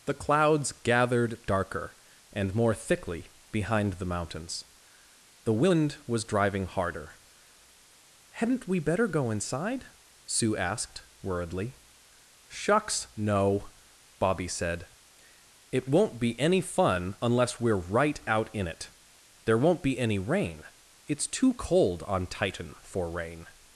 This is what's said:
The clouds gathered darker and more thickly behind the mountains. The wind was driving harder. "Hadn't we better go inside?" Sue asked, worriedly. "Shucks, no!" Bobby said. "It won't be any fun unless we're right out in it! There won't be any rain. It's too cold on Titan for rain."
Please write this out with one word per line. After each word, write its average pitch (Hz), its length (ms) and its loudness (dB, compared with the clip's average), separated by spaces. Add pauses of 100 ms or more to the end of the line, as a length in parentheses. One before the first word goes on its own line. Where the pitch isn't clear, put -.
The 143 80 -2
clouds 151 580 4
gathered 120 720 2
darker 95 520 -2 (360)
and 98 220 0
more 113 180 4
thickly 95 560 -4 (220)
behind 104 420 0
the 87 120 -6
mountains. 85 600 -6 (760)
The 113 100 0
wind 156 440 2 (100)
was 117 180 -2
driving 98 400 2
harder. 85 500 -6 (1160)
"Hadn't 247 360 -2
we 185 120 0
better 170 280 0
go 151 220 0
inside?" 151 560 -4 (400)
Sue 107 320 0
asked, 95 460 -6 (180)
worriedly. 92 560 -6 (720)
"Shucks, - 680 0
no!" 101 540 2 (480)
Bobby 92 300 0
said. 85 400 -4 (840)
"It 131 160 -2
won't 135 320 2
be 117 200 0
any 180 220 2
fun 101 600 0
unless 120 400 2
we're 101 280 0
right 139 360 2
out 110 280 0
in 98 140 -2
it! - 220 -10 (560)
There 113 120 4
won't 175 260 4
be 131 160 0
any 110 200 0
rain. 95 440 -2 (440)
It's - 200 -2
too 262 260 2
cold 117 500 2
on 92 220 0
Titan 90 560 -6
for 90 300 -4
rain." 82 360 -8 (280)